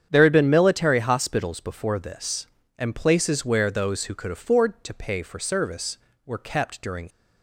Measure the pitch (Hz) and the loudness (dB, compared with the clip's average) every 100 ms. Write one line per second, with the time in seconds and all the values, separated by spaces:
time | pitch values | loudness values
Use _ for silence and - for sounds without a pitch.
0 | _ 143 156 156 143 151 190 - 160 127 | _ 6 8 6 6 6 4 2 0 0
1 | 117 123 - 113 90 - 90 - 107 104 | 0 -2 0 -4 -4 -8 -12 -6 -4 -4
2 | 87 - - - - _ _ _ 120 - | -6 -12 -8 -8 -10 _ _ _ -6 -2
3 | 160 165 - 147 123 113 104 107 98 98 | 2 2 2 -4 0 0 2 0 -2 -4
4 | - 101 98 85 - 240 233 - - - | -8 -8 -10 -10 2 2 2 -2 -16 -12
5 | - 95 80 - - 190 123 85 - - | -6 -6 -6 -10 -4 -4 -4 -6 -10 -12
6 | _ _ - 113 - 151 127 - 101 87 | _ _ -12 -12 -6 -4 -4 -8 -10 -8
7 | 82 _ _ _ | -10 _ _ _